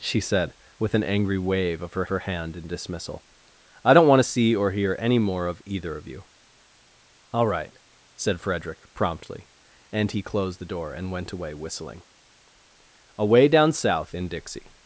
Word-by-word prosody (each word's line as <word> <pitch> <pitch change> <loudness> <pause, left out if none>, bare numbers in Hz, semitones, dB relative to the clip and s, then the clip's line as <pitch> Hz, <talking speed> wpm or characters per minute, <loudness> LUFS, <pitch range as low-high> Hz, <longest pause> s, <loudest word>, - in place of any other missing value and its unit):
she - - 0
said, - - -1 0.3
with 110 0 -1
an 110 - +3
angry 100 -1 0
wave 95 -3 -1
of 85 -1 -10
her 95 -1 -2
her 95 -1 -2
hand 85 -3 -6
in 85 -1 -12
dismissal," 85 +1 -9 0.6
I - - +9
don't 170 -2 +10
want 135 -2 +9
to - - +8
see 115 -1 +2
or 100 -2 +1
hear 100 -1 -1
any 120 +2 +3
more 95 -5 0
of 90 -1 -6
either 95 -4 -6
of - - -13
you."" - - -14 1.1
All 115 -1 +2
right," 105 - -4 0.4
said - - -2
Frederick, - - -6
promptly, - - -5 0.4
and 105 -1 -1
he 105 - -3
closed 95 -3 -4
the 90 - -10
door 85 -1 -7
and 95 +1 -8
went 90 +1 -7
away 90 -5 -8
whistling" 75 +2 -10 1.1
Away 120 +6 +7
Down 155 0 +6
South - - -1
in 90 +1 -5
Dixie." 85 -3 -11
95 Hz, 180 wpm, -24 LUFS, 90-110 Hz, 1.1 s, don't